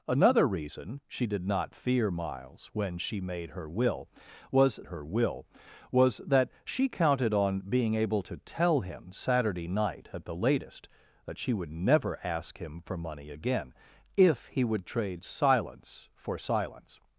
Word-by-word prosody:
Another 200 - +6
reason 95 - -6
she 125 - -2
did 100 -4 -3
not 100 0 -1
fear 125 -4 +1
Miles 80 -8 -7
when 100 -5 -2
she 95 +3 -3
made 90 -2 -6
her 90 -4 -8
will 120 +9 0 0.4
was 135 -3 +5
her 85 -5 -9
will 115 +9 -1 0.4
was 130 -4 +5
that 130 -2 +5 0.2
she 265 +1 +1
counted 140 - +2
on 100 -1 +2
being 110 +3 +1
able 110 -2 +1
to - - -9
tell 165 -4 +1
him 90 -1 -11
Saturday 105 -4 0
night 100 +1 -2
at - - -9
the - - -6
latest 130 +10 0 0.4
that - - -9
she 125 - -1
would 90 -9 -3
never 125 - +3
ask 85 -3 -4
him 85 -2 -9
for 95 - -5
money 75 -3 -8
again, 75 - -2 0.4
if 180 -9 +6
he 130 - 0
would 110 -5 -1
trade 95 -5 -4
silence - - 0
for - - -5
silence. - - -4
105 Hz, 160 wpm, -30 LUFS, 85-125 Hz, 0.4 s, Another